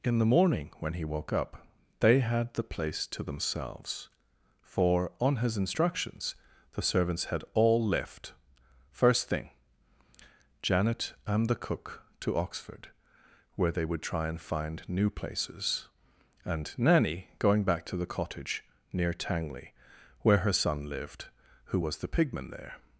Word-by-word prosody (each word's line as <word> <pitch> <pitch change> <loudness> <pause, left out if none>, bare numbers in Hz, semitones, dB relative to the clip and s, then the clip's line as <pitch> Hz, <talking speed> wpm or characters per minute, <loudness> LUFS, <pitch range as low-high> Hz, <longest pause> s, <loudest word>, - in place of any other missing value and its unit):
In 120 -1 +2
the 115 0 +5
morning 165 - +5
when 80 +1 -3
he 85 -2 -4
woke 75 0 -5
up - - -3 0.3
they 120 +5 +8
had 120 0 -1
the 115 - -1
place 80 -6 -3
to - - -6
themselves, 70 0 -4 0.5
for 90 -1 +2
on 135 +3 +4
his 115 -1 0
instructions 160 - 0 0.4
the - - -5
servants 90 -1 +2
had - - -3
all 115 0 +5
left 95 - -3 0.6
first 125 0 +5
thing: - - -3 1.1
Janet 110 +6 +1
and 110 +2 +2
the 120 - +3
cook - - -8 0.2
to - - -1
Oxford, - - -5 0.7
where 85 -1 +2
they 85 - -1
would 80 0 -2
try 80 0 -2
and 80 +1 -5
find 80 -1 -5
new 100 +3 +2
places, - - -3 0.6
and 80 -2 -4
Nanny 120 - +4
going 105 0 +5
back 85 -3 +1
to 90 - -4
the 90 - -4
cottage - - -4 0.3
near 85 -2 +1
Tangley, 80 -9 -5 0.5
where 100 -1 +5
her 100 - +3
son 75 -3 +2
lived, 75 - -8 0.4
who 95 - +3
was 80 -3 -2
the - - -6
pigman 135 - 0
there. - - -12
90 Hz, 145 wpm, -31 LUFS, 80-115 Hz, 1.1 s, they